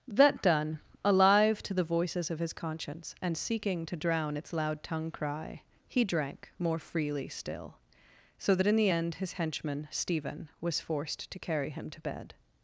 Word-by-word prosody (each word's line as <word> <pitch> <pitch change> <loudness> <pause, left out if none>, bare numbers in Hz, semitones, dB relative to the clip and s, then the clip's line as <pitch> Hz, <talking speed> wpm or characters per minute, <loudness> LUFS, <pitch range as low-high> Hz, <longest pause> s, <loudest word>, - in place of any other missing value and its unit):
That 275 +5 +7
done, 155 -4 +3 0.3
alive 205 +2 +7
to 195 - -4
the 185 -1 +2
voices 170 0 0
of 165 -2 -4
his 165 -1 -2
conscience, 160 0 -6
and 175 -3 -1
seeking 200 -5 -1
to 170 - -5
drown 160 -2 0
its 150 - -9
loud 155 -1 -1
tongue 160 0 -4
cry, 150 -1 -5 0.3
he 250 - +3
drank 155 -9 -3
more 165 -2 0
freely 145 -4 -3
still, - - -8 0.6
so 195 - +4
that 185 +2 +2
in 210 - +6
the 215 -2 +5
end 170 -2 +1
his 190 -1 -4
henchman, 155 -3 -3
Stephen, 155 -3 -2
was 170 -2 0
forced 150 -2 -4
to 185 - -8
carry 155 -4 -1
him - - -8
to - - -14
bed. - - -7
165 Hz, 175 wpm, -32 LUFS, 155-185 Hz, 0.6 s, That